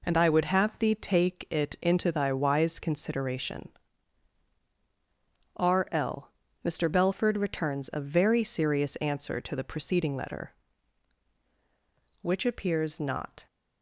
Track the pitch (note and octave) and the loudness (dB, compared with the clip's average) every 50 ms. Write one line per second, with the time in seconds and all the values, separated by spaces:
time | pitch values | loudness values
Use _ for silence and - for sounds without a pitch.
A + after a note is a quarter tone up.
0 | - - E3 E3 E3+ E3 D3+ D#3 D#3 D#3 F#3+ F#3+ G3+ A3 - - A3+ A3 A3 - | -4 0 2 4 4 4 4 2 2 4 2 2 2 0 0 0 0 0 2 0
1 | - - G3 F3 F3 F3+ - _ - _ - D3+ D3 D3 - - - E3+ F3 F3 | -2 2 2 4 4 2 0 _ -10 _ -2 -2 -2 -2 -6 -2 0 2 2 2
2 | - F3+ D#3 D3+ C#3+ C#3 C3+ C3+ C#3+ C#3 C#3+ D3+ D#3+ E3 - - - E3+ D3+ - | 2 0 0 2 0 0 0 2 2 2 4 2 2 0 -2 -4 -4 -4 -4 -2
3 | - - - C#3 C3+ C3 B2+ B2+ - - - - - - _ _ _ _ _ _ | -4 -6 -4 -4 -4 -4 -4 -4 -6 -8 -8 -10 -12 -14 _ _ _ _ _ _
4 | _ _ _ _ _ _ _ _ _ _ _ _ _ _ _ _ _ _ _ _ | _ _ _ _ _ _ _ _ _ _ _ _ _ _ _ _ _ _ _ _
5 | _ _ _ _ _ _ _ _ _ _ _ - F3+ F3 F#3 F#3+ - - - D#3 | _ _ _ _ _ _ _ _ _ _ _ 0 2 4 4 2 2 0 0 0
6 | C3+ B2 - - - - _ _ _ _ _ _ - E3+ - - E3+ D#3+ D#3+ F3+ | 0 0 -4 -8 -10 -18 _ _ _ _ _ _ -4 -4 0 0 0 2 4 4
7 | F#3 F#3+ G3 - A3 G#3+ G#3 G3+ G3+ G3+ - - - D3 C#3 C#3 C3+ - - D3+ | 4 4 2 2 0 0 2 0 -2 -2 -2 -2 -2 -2 -2 -4 -6 -6 -6 -6
8 | C#3 C#3+ D3 F3 F#3 G#3+ A3+ A#3+ A3 - - - D#3 D3+ D3 C#3+ C#3+ C#3+ - - | -6 2 2 4 4 6 4 2 2 0 0 0 2 2 2 0 0 -2 -2 -4
9 | D#3 D3 C#3+ C#3+ - - - B2 - - - C3 C3 - - - - - F3+ F3 | -2 -2 -2 -4 -4 -6 -6 -6 -6 -6 -6 -6 -6 -6 -6 -6 -2 0 0 0
10 | E3 D3 C#3 C3 - - - - - - _ _ _ _ _ _ _ _ _ _ | 0 0 -4 -4 -6 -8 -8 -10 -10 -12 _ _ _ _ _ _ _ _ _ _
11 | _ _ _ _ _ _ _ _ _ _ _ _ _ _ _ _ _ _ _ _ | _ _ _ _ _ _ _ _ _ _ _ _ _ _ _ _ _ _ _ _
12 | _ _ _ _ - E3+ F#3 F#3+ - B3 A#3+ - - F#3 E3 D#3+ D#3 D#3 - - | _ _ _ _ -2 -2 -2 0 0 -4 -4 -2 -2 0 0 0 0 -2 -4 -4
13 | D3+ C#3 C3 - - - _ - - _ _ _ _ _ _ _ | -4 -2 -2 -4 -6 -8 _ -20 -20 _ _ _ _ _ _ _